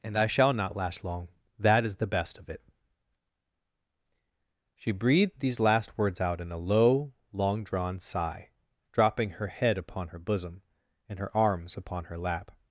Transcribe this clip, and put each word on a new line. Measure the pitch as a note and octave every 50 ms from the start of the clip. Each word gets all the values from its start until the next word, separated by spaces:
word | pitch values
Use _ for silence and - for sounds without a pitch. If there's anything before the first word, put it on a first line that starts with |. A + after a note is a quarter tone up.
| -
And | A2 G#2
I | G#2+ A2
shall | A2 - - C3 C#3 C3
not | A2 G2 F#2 F#2
last | G2 F#2 F2+ - - -
long. | F2+ F2 F2 F2 E2+ _ _ _ _ _ -
That | G#2 G#2+ G#2+ A#2 A#2
is | A2 G2
the | - A2
best | G2 G#2 F2+ E2 - -
of | - - -
it." | D#2+ - _ _ _ _ _ _ _ _ _ _ _ _ _ _ _ _ _ _ _ _ _ _ _ _ _ _ _ _ _ _ _ _ _ _ _ _ _ _ _ _ _ _ _
She | _ - A2+
breathed | G2+ F#2+ A2 B2 C#3 F3 G#3 F#3+ _ -
these | - C3 A#2+ -
last | A2 A2 A2 A2+ A2 - -
words | - G#2+ G2+ F2+ -
out | F#2 F2 F2 E2+
in | E2+ E2+
a | E2+
low, | E2+ E2+ F#2 G2+ A2 A#2 A#2+ C3 C#3 D3 C#3 _ _ _ _
long | - G2 G2 G2 G2+ A2 G#2
drawn | - - F#2 F2+ F2+ F#2 F#2+
sigh, | - - - F2+ E2+ E2 - F2+ - _ _ _ _ _ _ _ _ _
dropping | _ - G#2+ A2 - - A2+ G2+
her | E2+ - G#2+
head | F#2+ - - B2+ A#2 G2+
upon | F#2+ F2 - - F#2+ F2+
her | E2+ - E2+
bosom | E2 G#2+ G#2+ F#2+ F2+ E2+ F2 F#2+ _ _ _ _ _ _ _ _ _
and | - G#2 F#2
her | G2+ - -
arms | G#2+ A2 G#2+ F#2+ F2 E2+ F2+ -
upon | - - - F#2+ F2 E2+
her | - E2+
lap. | E2+ F2 F2+ E2+ E2+ G2 - - _ _ _